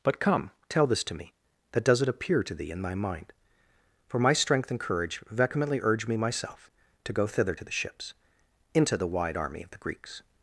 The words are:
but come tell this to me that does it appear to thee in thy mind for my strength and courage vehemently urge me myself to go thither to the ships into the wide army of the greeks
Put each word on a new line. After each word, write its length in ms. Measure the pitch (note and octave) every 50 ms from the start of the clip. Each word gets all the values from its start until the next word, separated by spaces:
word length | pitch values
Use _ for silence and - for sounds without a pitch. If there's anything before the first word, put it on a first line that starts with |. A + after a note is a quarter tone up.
| _
but 160 | - - -
come 320 | - G3+ F#3 - - G2 _ _ _ _
tell 180 | - D#3+ D3
this 160 | C3 A2+ - -
to 80 | - -
me 200 | - E2+ - _ _ _ _ _ _ _ _ -
that 100 | A#2+ A#2
does 180 | C3 B2 A#2+
it 80 | C#3 C3
appear 340 | B2 - - - F3+ C3 G2
to 100 | - G2
thee 180 | - D#2 D#2
in 100 | E2 F2+
thy 140 | F#2 F#2 F#2
mind 380 | G2 G#2 G2 F2 D#2+ - - _ _ _ _ _ _ _ _ _ _ _ _ _ _ _
for 120 | _ - A#2+
my 140 | B2 C3 D3
strength 380 | - - - D3 C3 B2+ -
and 80 | B2+ A#2
courage 420 | - - F#2+ E2+ E2+ E2+ - - - -
vehemently 500 | G#2+ A2+ B2+ B2+ - D3 D3 C#3+ C#3+ B2+
urge 260 | - A2 A2 A2 A2
me 100 | A#2 A2+
myself 520 | A2 A2+ A#2 - - - - - - - _ _ _ _ _ _ _ _
to 100 | - -
go 140 | G#2+ G#2
thither 280 | A2 - - A2 F#2+
to 120 | E2+ - -
the 60 | -
ships 440 | - - - - - - - - - _ _ _ _ _ _ _ _ _ _ _ _
into 220 | D#3+ D#3 - A2+
the 100 | F2 F#2
wide 300 | E2+ F2 F2 E2+ E2 D#2+
army 260 | E2+ D#2 D2 D#2 D#2+
of 80 | - -
the 80 | - -
greeks 440 | - E2 - _ - - - - _ _ _ _